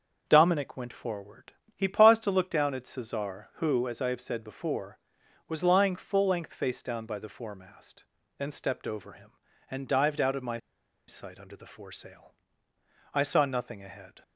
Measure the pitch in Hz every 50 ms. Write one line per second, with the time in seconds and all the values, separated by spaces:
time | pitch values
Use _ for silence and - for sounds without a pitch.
0 | _ _ _ _ _ _ 151 151 165 180 170 151 139 - - 135 123 120 - -
1 | - 123 107 101 98 101 107 - - - _ _ _ _ _ _ 196 185 - -
2 | 214 220 226 220 - 208 185 190 180 - - 151 147 143 139 131 - - - 131
3 | 117 - - 110 104 101 92 98 107 - _ - 165 156 139 120 123 123 120 -
4 | 131 127 127 123 - - 123 113 110 113 - - - 165 139 110 98 101 104 _
5 | _ _ _ _ _ _ _ _ _ _ 160 151 175 175 180 190 202 196 180 -
6 | - - - 196 202 190 180 175 160 - - - 147 131 120 - - 127 120 113
7 | 113 104 107 101 104 104 - - 117 107 101 95 92 92 - - - - - -
8 | - _ _ _ _ _ _ _ 139 147 143 - - 143 127 - - 120 110 104
9 | - 101 95 - 98 107 _ _ _ _ _ _ _ _ 135 135 139 123 139 131
10 | 143 151 147 143 135 135 135 139 127 123 117 117 _ _ _ _ _ _ _ _
11 | _ - - - - 95 92 95 98 95 101 95 - - - - 101 95 - -
12 | - 98 92 95 - - _ _ _ _ _ _ _ _ _ _ _ _ _ _
13 | _ - - 143 143 - - 160 143 135 131 123 - - 117 101 98 95 95 101
14 | 98 92 _ - _ _ _